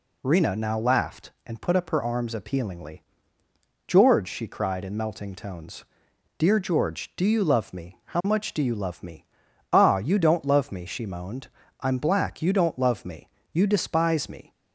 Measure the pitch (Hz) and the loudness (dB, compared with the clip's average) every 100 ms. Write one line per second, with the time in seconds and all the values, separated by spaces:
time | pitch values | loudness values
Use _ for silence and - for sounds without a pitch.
0 | _ _ 131 180 123 101 110 110 117 127 | _ _ 0 2 2 0 -2 0 2 2
1 | 78 - - _ - 113 - 180 - 156 | 0 -8 -20 _ -14 -6 0 -2 0 -2
2 | 120 120 117 110 - 135 110 87 76 78 | 0 -2 -2 -6 -4 -4 -4 -6 -12 -14
3 | _ _ _ _ _ _ _ _ - 180 | _ _ _ _ _ _ _ _ 2 6
4 | 254 151 92 - 107 - 98 92 95 104 | 6 4 0 -8 -10 -4 -2 -2 -4 -4
5 | 110 - 101 92 101 87 80 - - _ | -4 -6 -10 -8 -10 -10 -12 -16 -18 _
6 | _ _ _ _ 170 214 185 160 90 82 | _ _ _ _ 2 2 2 0 0 -2
7 | - - 196 220 175 123 - 92 85 - | -12 -2 0 2 2 2 0 -10 -12 -18
8 | - 175 196 214 - - 131 110 95 - | -6 -2 0 -2 -2 -2 -2 0 -4 -4
9 | 87 80 _ _ _ _ _ 180 185 98 | -12 -14 _ _ _ _ _ 4 6 2
10 | 113 196 165 170 139 143 131 95 87 - | 0 2 4 2 2 2 2 -8 -8 -8
11 | 107 87 90 123 - _ _ _ 135 127 | -6 -6 -6 -8 -10 _ _ _ -2 0
12 | 151 190 101 - 165 196 170 131 127 117 | 2 0 0 -2 0 2 0 2 0 0
13 | - 80 - _ _ 160 196 202 - 165 | -6 -10 -14 _ _ 0 2 2 0 0
14 | 165 165 - 76 - _ _ | 2 0 -4 -12 -16 _ _